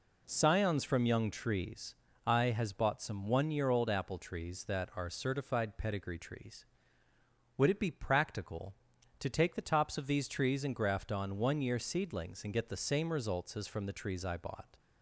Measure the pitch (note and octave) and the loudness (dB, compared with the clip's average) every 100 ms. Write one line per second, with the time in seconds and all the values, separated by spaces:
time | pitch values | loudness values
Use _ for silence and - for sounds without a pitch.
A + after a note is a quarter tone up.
0 | _ _ - - D#3 F3+ G3 D3 - C3 | _ _ -8 2 4 6 4 2 2 2
1 | A#2+ A2+ A2 - A#2+ G2+ F#2 A2 - - | 4 4 2 -2 0 0 -2 -8 -14 -16
2 | _ _ - A#2 B2 A2+ A2 - A2 - | _ _ 2 4 4 2 -2 2 2 2
3 | - G2+ G2+ B2+ D3+ D3+ C3+ B2 A2+ G2 | -6 -4 2 4 4 2 4 4 4 0
4 | - F2+ - F2 E2+ F2+ - F#2+ F2 - | 0 -6 -6 -6 -4 -6 -4 -2 -2 -4
5 | F2 - C3 C3+ - B2 A2 - A2 G2+ | -6 -4 -2 -4 -2 -2 -2 -2 -4 -2
6 | - E2+ - - - - - _ _ _ | -4 -8 -8 -14 -14 -18 -20 _ _ _
7 | _ _ _ _ _ - C#3+ F#3+ F#3 - | _ _ _ _ _ 4 4 4 -2 -4
8 | - C3+ D#3 - - E2 F#2+ - _ _ | 2 2 2 -4 -8 -8 -10 -14 _ _
9 | _ _ - - E3+ - - D#3 D#3 - | _ _ -4 2 2 0 0 2 2 -4
10 | C3+ C#3+ C3 - C3 C#3 C#3 A#2+ G#2 G2 | 0 0 0 0 0 2 -2 0 2 0
11 | - G2+ G2 G2 A#2+ D3+ B2+ A#2+ - F3 | -2 -2 -2 0 2 2 0 0 -2 -4
12 | G3 G2 E2+ G2+ G#2 A2+ - - - C#3+ | -2 -4 -6 -6 -2 -2 -2 -6 0 0
13 | E3 D#3+ G#2+ F2+ - G#2+ G2+ A2 G2+ - | 0 -2 0 -2 -2 -8 -6 -4 -4 -4
14 | G#2+ F#2 F#2 F2 - - - - _ _ | -4 -2 -2 -4 -6 -10 -16 -20 _ _